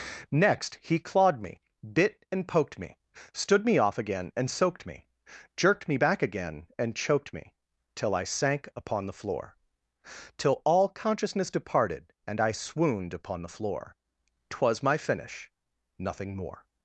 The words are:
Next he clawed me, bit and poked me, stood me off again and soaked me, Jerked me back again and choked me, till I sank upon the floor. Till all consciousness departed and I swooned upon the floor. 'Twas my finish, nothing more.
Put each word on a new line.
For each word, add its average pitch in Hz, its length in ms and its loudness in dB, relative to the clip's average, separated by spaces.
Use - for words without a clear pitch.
Next 156 500 2
he - 160 0
clawed 185 420 4
me, 95 220 -12
bit 175 380 2
and 185 160 -2
poked - 320 0
me, - 180 -12
stood 202 320 2
me 226 120 6
off 107 220 4
again 95 360 -4
and 127 140 0
soaked - 380 0
me, 67 180 -14
Jerked 196 320 2
me 147 100 2
back 147 260 2
again 87 460 -4
and 117 180 -2
choked - 380 0
me, - 200 -14
till 104 200 0
I 90 80 -2
sank 143 540 -2
upon 101 300 -4
the 95 60 -8
floor. - 440 -8
Till 139 260 0
all 180 240 4
consciousness 208 640 -2
departed 113 640 -2
and 104 140 -4
I 110 100 2
swooned 107 600 -2
upon 90 280 -8
the 85 60 -10
floor. - 480 -8
'Twas 117 340 2
my 143 140 4
finish, - 520 -4
nothing 95 380 -6
more. 92 300 -10